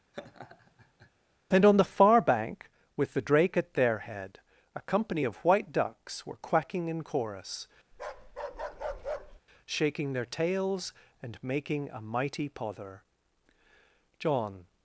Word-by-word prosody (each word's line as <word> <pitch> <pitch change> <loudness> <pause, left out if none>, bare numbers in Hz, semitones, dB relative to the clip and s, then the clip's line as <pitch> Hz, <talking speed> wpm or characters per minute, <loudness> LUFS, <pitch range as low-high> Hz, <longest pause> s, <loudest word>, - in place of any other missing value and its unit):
And 190 +2 +8
on 205 0 +10
the 195 - +7
far 210 +6 +7
bank, 115 - -1 0.3
with - - -1
the - - -1
drake 160 +6 +3
at 175 0 -1
their 120 -5 +3
head, 100 -5 -11 0.4
a - - -9
company 195 - -1
of 120 -5 -5
white 185 +5 +4
ducks - - -4
were - - -12
quacking 165 +1 -1
in 165 0 -5
chorus, 105 -9 -6 2.0
shaking 150 -2 -2
their 125 -2 -3
tails, 185 - -2 0.3
and 120 -5 -12
making 145 +2 -4
a - - -11
mighty 135 +7 -4
pother. 105 -5 -10 1.2
John 105 - -2
145 Hz, 115 wpm, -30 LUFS, 115-180 Hz, 2.0 s, on